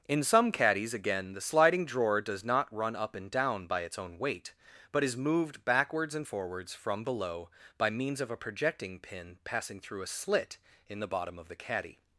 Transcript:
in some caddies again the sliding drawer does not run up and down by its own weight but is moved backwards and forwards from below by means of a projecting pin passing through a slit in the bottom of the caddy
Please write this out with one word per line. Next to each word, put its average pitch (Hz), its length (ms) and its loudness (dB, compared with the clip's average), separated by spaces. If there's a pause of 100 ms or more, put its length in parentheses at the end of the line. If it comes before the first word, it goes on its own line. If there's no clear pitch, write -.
in 147 160 2
some 226 280 8
caddies 110 420 4
again 95 400 -2
the 98 80 -8
sliding 165 440 6
drawer 117 360 2
does 104 220 -4
not 123 300 0
run 110 220 -2
up 107 200 -4
and 98 160 -10
down 127 340 0
by 90 160 0
its 85 160 -8
own 87 200 -8
weight 104 360 -4 (380)
but 143 120 2
is 127 120 0
moved 151 480 0
backwards 147 500 2
and 151 140 -6
forwards 92 480 -6
from 107 300 -2
below 90 460 -4 (280)
by 107 120 2
means 131 300 -4
of 120 120 -4
a 113 40 -4
projecting 104 640 -4
pin 90 460 -14
passing 107 360 -6
through 98 220 -8
a 92 60 -6
slit - 500 -2 (300)
in 101 120 -8
the 104 60 -2
bottom 87 320 -4
of 80 100 -14
the 85 80 -12
caddy 90 440 -6 (180)